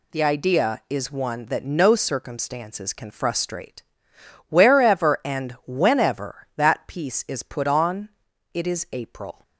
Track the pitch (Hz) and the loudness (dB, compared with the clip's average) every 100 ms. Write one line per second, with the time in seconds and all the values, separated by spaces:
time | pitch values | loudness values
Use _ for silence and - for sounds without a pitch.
0 | _ 156 151 147 180 175 113 110 _ 139 | _ -2 0 2 2 2 0 -4 _ -6
1 | 123 139 127 117 113 131 - 151 196 226 | -4 -4 -4 -6 -6 -6 -2 2 4 4
2 | - 135 - 120 - 123 107 - 98 - | 0 -4 -6 -10 -10 -10 -12 -10 -10 -10
3 | 107 - 123 - - 90 - - _ _ | -14 -4 -2 -2 -6 -10 -12 -20 _ _
4 | _ _ - - _ 160 220 277 240 190 | _ _ -20 -20 _ 6 8 8 6 4
5 | 160 - 139 135 127 120 - 127 196 277 | 2 2 -2 -6 -6 -10 -10 0 2 4
6 | 170 110 98 - - - 151 - - 175 | 2 0 -10 -12 -18 2 2 2 -6 -8
7 | 143 - - 135 - - 143 147 170 190 | -8 -8 -8 -10 -8 -4 0 0 0 -4
8 | 208 _ _ _ _ 170 170 175 - 127 | -12 _ _ _ _ -6 -4 -6 -6 -10
9 | 113 - 98 - _ | -10 -12 -12 -12 _